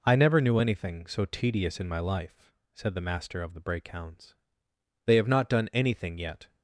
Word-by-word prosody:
"I 125 0 +7
never 155 +4 +7
knew 120 -3 +4
anything 95 -7 -1
so 100 +4 -2
tedious 100 -5 -2
in 95 - -5
my 85 -1 -4
life," 90 0 -6 0.2
said 105 - -5
the 90 - -4
Master 90 0 -5
of 85 0 -9
the 80 - -15
Brake 85 0 -6
hounds. 85 -1 -14 0.7
"They 115 -1 +8
have 110 +1 +4
not 130 -1 +3
done 115 -3 +2
anything 115 -9 0
yet." 85 -2 -9
95 Hz, 200 wpm, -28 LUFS, 85-120 Hz, 0.7 s, They